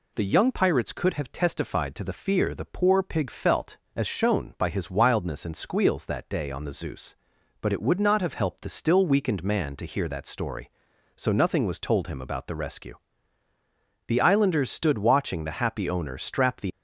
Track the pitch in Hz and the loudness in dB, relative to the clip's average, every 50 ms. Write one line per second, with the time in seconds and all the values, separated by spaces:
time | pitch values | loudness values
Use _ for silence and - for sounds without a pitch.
0 | _ _ _ - 107 98 113 175 233 262 - - 190 185 165 127 107 - - - | _ _ _ -4 -2 2 4 4 4 2 2 2 2 4 4 2 0 0 -4 0
1 | - 185 - - 139 - - - 180 170 - - - - - 90 73 69 - - | 0 0 0 0 -6 -6 -4 -2 0 0 0 -2 -4 -2 0 -2 -2 -2 -4 -6
2 | 95 87 87 - - - 196 185 98 76 73 - 85 _ - - 185 185 190 190 | -6 -6 -6 -4 -2 0 2 2 2 0 -2 -6 -10 _ -4 0 2 4 4 2
3 | 185 _ - 160 143 - - - - 185 113 64 - - - _ _ _ _ - | 0 _ -2 -2 -2 -2 -8 -2 2 2 2 2 -2 -8 -18 _ _ _ _ -4
4 | 107 - - - 226 240 202 95 62 55 - _ 92 87 78 101 87 - 90 101 | -4 -2 -2 0 2 2 2 0 -2 -6 -4 _ -2 0 0 -2 -4 -2 2 2
5 | 117 127 123 110 87 87 76 - - 82 80 - - - - 208 214 139 78 69 | 4 4 4 2 0 -2 -4 -4 -4 -6 -6 -6 -6 -4 0 2 2 2 2 0
6 | - - 76 62 - _ 101 87 76 71 67 69 73 73 69 - 85 78 55 - | -4 -6 -6 -6 -4 _ -4 -4 -4 -4 -4 -6 -6 -6 -6 -6 -6 -8 -8 -10
7 | - - - _ _ _ _ _ _ _ _ _ - 139 139 - - 123 175 185 | -12 -14 -14 _ _ _ _ _ _ _ _ _ -2 0 0 0 0 0 0 2
8 | 208 208 208 208 185 156 - - 110 92 - _ - 92 - - - 151 175 190 | 2 2 2 2 0 -2 -2 -2 -2 -2 -2 _ -8 -6 -6 -2 2 4 4 4
9 | 190 160 139 139 - - 110 85 82 98 107 101 80 71 71 - 85 80 - 101 | 6 4 2 2 2 0 -2 -2 0 0 0 0 0 -2 -4 -6 -8 -6 -2 -2
10 | 87 78 71 67 - - - - 87 73 64 57 - _ _ _ _ _ _ _ | -2 -2 -4 -6 -6 -8 -6 -4 -6 -4 -4 -8 -10 _ _ _ _ _ _ _
11 | _ _ _ - - 113 98 107 156 175 - 156 120 95 85 - - - 117 101 | _ _ _ -2 0 2 4 4 2 2 2 0 0 0 -2 -4 -2 0 0 0
12 | 80 - 80 67 65 69 71 65 - - 85 78 76 69 - - - 62 57 - | 0 -4 -6 -8 -6 -6 -6 -6 -6 -6 -6 -4 -4 -6 -6 -10 -12 -14 -16 -16
13 | _ _ _ _ _ _ _ _ _ _ _ _ _ _ _ _ _ _ _ _ | _ _ _ _ _ _ _ _ _ _ _ _ _ _ _ _ _ _ _ _
14 | _ - 113 117 117 160 196 214 214 190 170 156 135 117 - - - 156 135 110 | _ -2 0 2 4 4 4 6 4 4 4 2 0 0 -4 0 0 0 2 2
15 | 101 113 127 143 - - 98 82 78 78 76 - 123 113 - - 95 73 90 90 | 4 4 4 4 2 -2 -4 -4 -4 -4 -4 -2 -2 -2 -2 -2 -2 0 0 0
16 | 80 69 65 - - - - 135 131 127 - - - 92 - _ | -2 -4 -6 -4 -4 -2 0 2 2 2 0 -2 -6 -6 -6 _